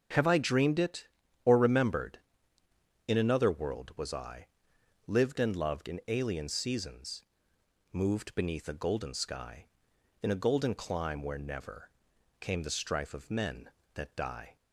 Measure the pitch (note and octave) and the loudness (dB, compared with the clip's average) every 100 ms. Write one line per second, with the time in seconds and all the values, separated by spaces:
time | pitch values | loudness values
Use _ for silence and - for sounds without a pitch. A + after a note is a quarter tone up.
0 | _ - D#3 E3+ A#2+ B2+ C#3+ D3+ F3 - | _ 2 4 4 4 4 4 4 0 -2
1 | - _ _ _ - B2 A#2+ B2+ B2 D#2 | -18 _ _ _ 6 8 8 6 4 0
2 | A#1+ - _ _ _ _ _ _ _ _ | -6 -14 _ _ _ _ _ _ _ _
3 | - A2+ A2+ B2+ A#2 D#2 D2+ B1 C#2+ - | 0 2 4 4 2 2 -4 -6 -10 -8
4 | D2 C#2+ A#1+ B1 - _ _ _ _ _ | -6 -6 -8 -14 -18 _ _ _ _ _
5 | - G#2+ C3 C#3+ A#2 F2+ D2+ D2+ - F2 | 0 2 2 2 0 0 -2 -2 -6 -10
6 | - A#2 B2+ E2 D2 - B2 B2 F#2+ B1+ | -4 -2 -2 -2 -4 -4 -4 -4 -6 -12
7 | C2+ - _ _ _ _ _ _ _ F2+ | -14 -14 _ _ _ _ _ _ _ -2
8 | F#2+ G#2 - - F2+ D#2 - D2+ E2 A2 | 0 0 -4 -4 -2 -4 -6 -4 0 0
9 | D2 - - C2+ A#1+ A#1 - _ _ _ | -4 -8 -6 -8 -10 -14 -20 _ _ _
10 | _ _ G#2+ G2 A#2 C#3 C3+ G#2+ - F2 | _ _ -2 2 2 2 0 -2 -4 -2
11 | E2 D2+ C#2+ C#2+ C#2+ C#2 - - - _ | -2 -4 -6 -6 -6 -8 -10 -16 -20 _
12 | _ _ _ _ - F2+ D2+ - - D#2 | _ _ _ _ -4 -4 -2 -6 -2 -4
13 | D2 D2 - A2 G2+ B1 - _ _ - | -4 -10 -6 -4 -2 -6 -16 _ _ -10
14 | D2 - C2 A#2 - _ _ | -8 -6 -6 -8 -16 _ _